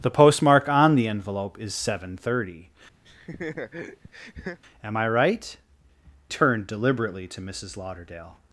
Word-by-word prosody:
The 125 - -1
postmark 145 0 +6
on 145 +2 +5
the 120 -4 +2
envelope 100 -2 -7
is 105 -3 -8
seven 95 -4 -6
thirty. 90 -7 -6 2.1
Am 105 0 -9
I 110 0 0
right?" 125 - 0 0.7
Turned 120 - +1
deliberately 110 -4 -3
to - - -14
Missus 95 0 -12
Lauderdale. 85 -3 -15
105 Hz, 115 wpm, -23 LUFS, 95-125 Hz, 2.1 s, postmark